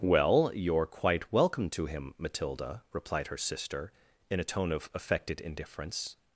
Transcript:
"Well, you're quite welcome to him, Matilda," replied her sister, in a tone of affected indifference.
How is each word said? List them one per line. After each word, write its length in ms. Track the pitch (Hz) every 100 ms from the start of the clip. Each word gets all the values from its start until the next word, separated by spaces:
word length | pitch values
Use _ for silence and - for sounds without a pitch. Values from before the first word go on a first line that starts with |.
"Well, 460 | 92 80 73 127 160
you're 320 | - 87 80 80
quite 440 | - 92 87 -
welcome 380 | 110 175 - 90
to 160 | -
him, 300 | 78 76 69 -
Matilda," 640 | 78 - 76 67 64 117 _
replied 360 | - - 80 71
her 100 | 71
sister, 540 | - - - 71 76 _ _ _ _
in 80 | 92
a 40 |
tone 280 | 82 101 90
of 180 | 78 -
affected 440 | - - 82 - 80
indifference. 800 | 82 76 76 - 73 - - - _